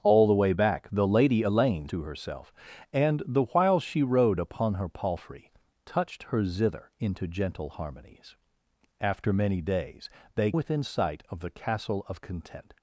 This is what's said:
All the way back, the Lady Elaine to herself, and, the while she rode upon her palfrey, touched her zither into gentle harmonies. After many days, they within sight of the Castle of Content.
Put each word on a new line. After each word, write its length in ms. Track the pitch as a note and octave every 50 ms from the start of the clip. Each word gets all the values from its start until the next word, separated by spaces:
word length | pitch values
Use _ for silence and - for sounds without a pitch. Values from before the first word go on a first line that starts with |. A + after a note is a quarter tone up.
| -
All 220 | G#2 G#2+ A2 A2
the 60 | G#2 G#2
way 200 | G2+ G2+ F#2+ F2+
back, 340 | E2+ G#2 - - - - -
the 160 | G#2+ G2+ G2+
Lady 360 | G2 G2+ A2 C3+ C#3+ B2 A2 A2
Elaine 440 | G2+ G2+ A2+ C3 C3+ G2 D#2 D2
to 160 | C#2+ - F2 D2+
herself, 500 | D#2+ D2 - - E2 D2 C2 - - _ - - - - - - _
and, 320 | - C3+ C#3+ D#3 D3+ D3 -
the 180 | - A#2+ C3+ B2+
while 360 | - - F3 F#3 F#3+ F#3+ E3
she 240 | - - - D#3 C#3+
rode 380 | B2+ B2+ B2+ B2 A2+ G2 E2+
upon 340 | F2 - - - A#2 A2 G2+
her 140 | F#2+ F#2+ E2+
palfrey, 640 | _ - - F#2+ F2 E2 - - - - - _ _ _ _ _ _ _ _
touched 380 | - - F3 F3+ - - - -
her 220 | - - A2 G#2
zither 460 | F#2 F2 F#2+ A2+ G#2+ - - - _ _ _
into 280 | A#2 G#2 F#2 - F#2+
gentle 420 | E2+ E2+ F#2 G2 F#2 - - D#2 C#2+
harmonies. 640 | - - E2 D2+ C2+ - - - - _ _ - - _ _ _ _ _ _ _ _ _ _ _ _ _
After 340 | - G2+ G2 - - A2 G2
many 280 | G2 G#2 G2+ G2 F2+
days, 480 | D#2+ F#2 F#2+ F2+ D2 - - - - - - - - _ _
they 160 | - G#2 G#2+
within 320 | - E3 C#3+ - D#3 D3 C#3
sight 400 | - - - G2 E2+ D#2 - - _
of 120 | G2+ E2+
the 100 | F2 F2
Castle 540 | _ - - - A2+ G#2 - - G#2+ G2 -
of 140 | - F#2 -
Content. 520 | - - F2+ E2+ - - - - - _ - _